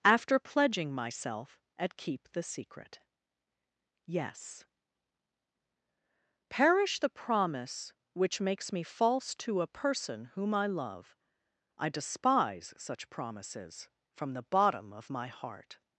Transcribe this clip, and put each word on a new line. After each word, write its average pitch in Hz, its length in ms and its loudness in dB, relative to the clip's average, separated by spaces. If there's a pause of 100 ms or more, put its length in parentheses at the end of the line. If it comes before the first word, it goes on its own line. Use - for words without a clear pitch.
after - 360 6
pledging 208 520 2
myself 120 680 -6 (180)
at 175 200 -4
keep - 340 -6
the 170 120 -4
secret? - 560 -12 (1040)
Yes. - 600 -6 (1800)
Perish 359 500 4
the 285 100 0
promise 165 840 -2 (200)
which 185 280 2
makes 196 320 0
me 175 100 -2
false 240 520 0
to 196 260 -2
a 165 60 0
person 131 580 -4 (100)
whom 202 180 -2
I 202 140 2
love! 123 480 -4 (600)
I 151 120 0
despise 147 880 2
such - 320 -10
promises 104 800 -10 (240)
from 139 200 -6
the 127 100 -8
bottom 123 500 2
of 110 180 -12
my 127 180 -4
heart. - 520 -12 (180)